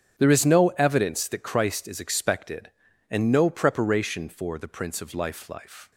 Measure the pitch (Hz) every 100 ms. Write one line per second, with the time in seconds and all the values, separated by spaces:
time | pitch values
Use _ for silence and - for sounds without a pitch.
0 | _ _ 139 143 147 170 180 - 143 135
1 | 95 80 - 113 - 117 107 - - 95
2 | 90 - - 95 - 80 - _ _ _
3 | _ 110 113 135 170 - 143 - 107 107
4 | 104 92 80 - 87 80 - - 87 -
5 | 80 87 85 - - 78 - - -